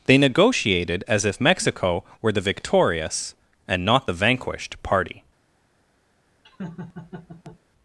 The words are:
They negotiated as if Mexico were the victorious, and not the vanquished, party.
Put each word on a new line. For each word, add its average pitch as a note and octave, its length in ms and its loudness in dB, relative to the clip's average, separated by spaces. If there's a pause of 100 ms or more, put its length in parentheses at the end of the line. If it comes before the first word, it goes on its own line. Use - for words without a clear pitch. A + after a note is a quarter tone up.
They C3 100 8
negotiated A2+ 880 2
as G#2 180 0
if G2+ 140 -2
Mexico G2 640 0 (180)
were A2 100 0
the G2+ 100 0
victorious, F#2 920 -2 (320)
and F2+ 180 0
not A#2 220 2
the F#2 80 -2
vanquished, G2+ 680 -2
party. F#2+ 440 -2 (2500)